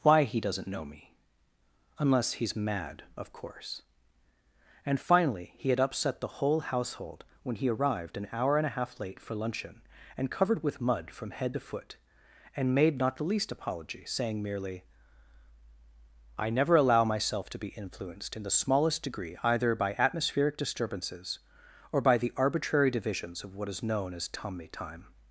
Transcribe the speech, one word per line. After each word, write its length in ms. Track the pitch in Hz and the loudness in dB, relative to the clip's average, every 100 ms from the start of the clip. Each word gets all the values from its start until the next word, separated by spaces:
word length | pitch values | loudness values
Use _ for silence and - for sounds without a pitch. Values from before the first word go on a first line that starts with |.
"Why 200 | 151 156 | 8 6
he 180 | 127 117 | 4 0
doesn't 260 | 101 92 95 | -2 -4 -6
know 160 | 85 | -6
me. 320 | 76 76 - _ _ _ _ _ _ _ _ - | -8 -14 -20 _ _ _ _ _ _ _ _ 0
Unless 340 | 143 131 110 | 4 4 2
he's 220 | - 110 | -2 -2
mad, 480 | 110 104 101 76 76 - | 0 0 -2 -4 -10 -14
of 160 | - - | -12 -12
course." 520 | - 127 - - - _ _ _ _ _ _ _ _ _ - | -10 -12 -10 -12 -12 _ _ _ _ _ _ _ _ _ -10
And 160 | - 139 | -2 0
finally 540 | - 175 165 95 90 - | 6 6 6 0 -8 -4
he 120 | 135 | 2
had 100 | 127 | 2
upset 420 | 131 - 143 - | 2 2 -2 -2
the 60 | 107 - | -6 0
whole 220 | 139 156 | 2 2
household 640 | - 123 120 - 87 80 - _ | 0 -2 -2 -6 -10 -10 -18 _
when 120 | 131 | -6
he 140 | 104 127 | 0 0
arrived 480 | 113 139 101 85 - | 2 0 0 -4 -6
an 100 | 101 | -6
hour 260 | 117 131 147 | 0 2 4
and 80 | |
a 60 | 151 | 2
half 280 | 127 123 - | -2 -4 -4
late 200 | 98 - | -8 -8
for 160 | - | -8
luncheon 480 | 107 113 - 90 - - - - - | -2 -2 -2 -8 -14 -20 -20 -16 -6
and 140 | 135 | -4
covered 320 | - 190 202 | 2 2 4
with 180 | 151 - | 0 0
mud 300 | 120 101 82 | 0 0 -2
from 200 | - 107 | -10 -10
head 240 | - 127 | -4 -4
to 60 | 127 | -4
foot, 380 | - 104 - - _ _ _ - - | -6 -10 -10 -20 _ _ _ -20 -12
and 200 | - 131 | -2 2
made 220 | 131 160 139 | 6 4 4
not 200 | 131 - | 0 0
the 60 | |
least 280 | 156 208 - | -2 -2 -2
apology, 540 | - - 87 80 87 | -6 -6 -6 -8 -14
saying 380 | - - 117 107 | -8 -4 -2 -2
merely: 400 | 104 101 95 90 - _ _ - - - - - - - - - - - - - | -2 -4 -4 -8 -14 _ _ -20 -20 -20 -20 -20 -20 -20 -20 -20 -20 -20 -14 -4
"I 140 | 110 | -2
never 240 | 117 143 | 0 6
allow 280 | 165 131 117 | 6 8 6
myself 460 | 113 107 - 107 - | 6 0 -2 -4 -6
to 80 | - | -8
be 100 | 101 | -8
influenced 680 | - 98 - 92 90 - 113 | -8 -12 -8 -10 -8 -10 -8
in 60 | |
the 80 | 101 | 0
smallest 500 | - - 135 160 - | 0 4 2 2 0
degree 360 | 135 113 85 85 | -6 -6 -8 -2
either 320 | 117 117 120 | 0 4 2
by 200 | 110 101 | 2 0
atmospheric 640 | 104 131 170 - - 147 143 | 2 2 2 -2 0 0 0
disturbances 840 | 143 - 113 95 - 90 90 - _ - - - - | -6 -4 -4 -4 -8 -10 -10 -12 _ -20 -20 -20 -4
or 100 | 147 | 2
by 180 | 127 123 | 4 4
the 140 | 120 - | 2 0
arbitrary 540 | 135 135 - 147 139 | 0 0 0 2 4
divisions 520 | 120 107 98 90 87 | 2 -2 -4 -6 -10
of 120 | 101 | -12
what 140 | 98 101 | -8 -8
is 120 | 98 | -4
known 320 | 113 110 92 | -2 0 -2
as 160 | 87 - | -6 -8
tommy 380 | - 107 90 80 | -8 -6 -8 -10
Time. 400 | - 85 82 - - - | -10 -10 -10 -18 -20 -20